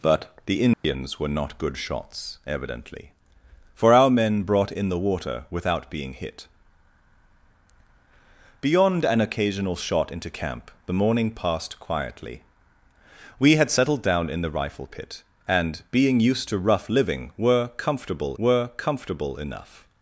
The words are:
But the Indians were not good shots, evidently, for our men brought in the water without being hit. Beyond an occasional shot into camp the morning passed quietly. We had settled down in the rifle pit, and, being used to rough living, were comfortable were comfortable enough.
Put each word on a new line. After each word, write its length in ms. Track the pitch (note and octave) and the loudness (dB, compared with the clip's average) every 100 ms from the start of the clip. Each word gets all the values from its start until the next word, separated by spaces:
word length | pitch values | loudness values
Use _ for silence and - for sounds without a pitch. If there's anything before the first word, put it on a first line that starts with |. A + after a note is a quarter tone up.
But 380 | D#2 D#2 - - | 2 0 -2 -14
the 160 | - G2 | -4 0
Indians 580 | A#2+ A2+ D2+ C2 C2 - | 2 2 -2 -4 -8 -6
were 100 | D2+ | -4
not 300 | D2 C#2+ - | -4 -6 -6
good 180 | D2+ C2+ | -6 -6
shots, 640 | - B1 - - - - - | -8 -8 -8 -14 -14 -14 -10
evidently, 640 | C#2+ C2 A#1+ - - - _ _ _ _ - - | -8 -8 -12 -14 -18 -18 _ _ _ _ -20 -20
for 200 | - A2+ | 2 6
our 160 | A#2+ C3+ | 8 8
men 340 | B2 A2 G#2+ | 4 2 0
brought 280 | F#2+ G2+ G2 | 2 2 2
in 180 | F2+ G2+ | -2 -2
the 100 | F2 | 0
water 460 | G2 F2+ D2 A#1+ C2 | 0 -2 -4 -8 -6
without 400 | E2+ F2+ E2+ - | -4 -2 -2 -4
being 220 | D#2 C2+ | -10 -8
hit. 340 | C2 - - - _ _ _ _ _ _ _ _ _ _ _ _ _ _ _ _ _ _ _ - _ | -10 -12 -12 -20 _ _ _ _ _ _ _ _ _ _ _ _ _ _ _ _ _ _ _ -20 _
Beyond 440 | C#3 F3 F#3+ F3+ | 2 4 4 4
an 160 | D3+ A2+ | 2 2
occasional 540 | G#2+ - G#2 G2 G2 | 2 2 0 0 -4
shot 360 | F2 - F2 D2 | -4 0 0 0
into 220 | D#2+ E2+ | -6 -10
camp 400 | - D2+ A#1+ - _ - | -8 -8 -8 -14 _ -4
the 60 | |
morning 380 | F#2 G#2 A#2 A2 | 0 2 2 -2
passed 480 | A2+ F2+ E2 - - | -2 -4 -4 -6 -14
quietly. 640 | - D#2+ B1+ - A#1 A#1+ _ _ _ _ _ _ _ - - - | -6 -6 -6 -10 -16 -16 _ _ _ _ _ _ _ -20 -20 2
We 180 | C#3 D#3 | 4 6
had 140 | C#3+ | 4
settled 320 | - C3 C#3+ | 2 2 0
down 280 | G2 F2 E2 | 2 0 0
in 120 | E2 | -4
the 80 | E2 | -4
rifle 360 | D2 C#2+ - C2+ | -4 -6 -8 -14
pit, 360 | - - - _ _ - | -14 -16 -18 _ _ -2
and, 360 | F#2 E2 D2+ - | 0 0 -6 -2
being 300 | B2 C3+ B2 | 2 2 4
used 280 | A2+ C3 - | 4 2 -2
to 100 | G#2 | -2
rough 300 | F#2+ G2 - | 2 0 2
living, 440 | A#2+ G2+ C#2 A#1+ - | 0 2 0 -2 0
were 320 | A2+ B2 A#2+ - | 4 4 2 -4
comfortable 600 | - C#3+ - - C#2+ - | -2 -2 -4 -4 -4 0
were 320 | A#2 B2 A#2+ - | 2 2 0 -4
comfortable 600 | - C#3+ - C#2+ C#2+ C2 | -4 -4 -6 -4 -4 -6
enough. 500 | D2+ - - - _ _ | -8 -10 -14 -20 _ _